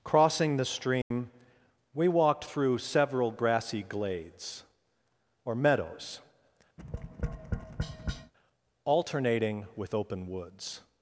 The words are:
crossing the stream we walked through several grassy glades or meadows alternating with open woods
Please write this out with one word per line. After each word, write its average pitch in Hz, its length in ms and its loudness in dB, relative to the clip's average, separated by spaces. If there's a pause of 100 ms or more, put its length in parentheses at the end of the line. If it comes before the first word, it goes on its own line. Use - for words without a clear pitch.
crossing 156 540 4
the 131 80 0
stream 123 640 -2 (640)
we 160 140 2
walked 160 380 4
through 135 340 2
several 131 540 2
grassy 113 520 0
glades 95 800 -6 (800)
or 117 120 -4
meadows 123 680 0 (2750)
alternating 117 840 0 (100)
with 104 180 -4
open 98 320 -4
woods 92 560 -10 (180)